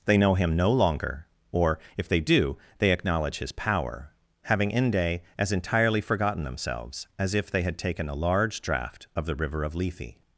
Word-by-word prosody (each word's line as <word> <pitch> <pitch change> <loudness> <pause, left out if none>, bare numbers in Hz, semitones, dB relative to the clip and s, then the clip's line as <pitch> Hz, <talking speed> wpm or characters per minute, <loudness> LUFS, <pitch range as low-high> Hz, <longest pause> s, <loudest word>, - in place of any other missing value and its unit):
They 105 - +6
know 100 -1 +6
him 90 -3 +2
no 90 +6 +4
longer; 80 - +1 0.3
or, 80 -2 +2 0.2
if - - -4
they 85 - +3
do, 75 - +4 0.2
they 100 -2 +5
acknowledge 85 -5 0
his - - -6
power, - - -3 0.3
having 105 -1 +2
inde 95 -8 +1 0.2
as 100 +1 0
entirely 110 +3 +3
forgotten 105 -4 0
themselves 65 +3 -6
as 95 -1 -1
if 105 -1 -1
they 95 -2 +1
had 90 -2 -3
taken 85 -3 -4
a 70 - -6
large 95 +8 +1
draught - - -4
of 85 - -3
the 85 - -3
river 75 -1 -3
of 75 +2 -5
Lethe. 90 -9 -5
90 Hz, 185 wpm, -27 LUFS, 80-100 Hz, 0.3 s, They